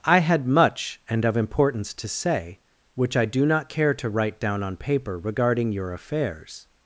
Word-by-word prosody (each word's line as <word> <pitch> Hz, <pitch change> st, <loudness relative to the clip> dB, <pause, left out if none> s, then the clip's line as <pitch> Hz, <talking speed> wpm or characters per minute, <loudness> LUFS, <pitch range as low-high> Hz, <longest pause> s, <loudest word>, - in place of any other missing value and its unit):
"I 175 Hz, +5 st, +7 dB
had 165 Hz, -6 st, +2 dB
much 130 Hz, -, +3 dB
and 115 Hz, 0 st, 0 dB
of 115 Hz, 0 st, +2 dB
importance 115 Hz, -1 st, 0 dB
to 110 Hz, -, -9 dB
say, 100 Hz, -, -3 dB, 0.4 s
which 125 Hz, 0 st, -1 dB
I 120 Hz, -3 st, +4 dB
do 130 Hz, +6 st, +1 dB
not 155 Hz, -1 st, +2 dB
care 150 Hz, -2 st, +2 dB
to 135 Hz, -4 st, -5 dB
write 110 Hz, 0 st, -2 dB
down 100 Hz, -2 st, -2 dB
on 95 Hz, -1 st, -6 dB
paper 130 Hz, -6 st, -3 dB
regarding 120 Hz, +3 st, 0 dB
your 95 Hz, -3 st, -5 dB
affairs. 90 Hz, -, -6 dB
115 Hz, 185 wpm, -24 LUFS, 105-140 Hz, 0.4 s, I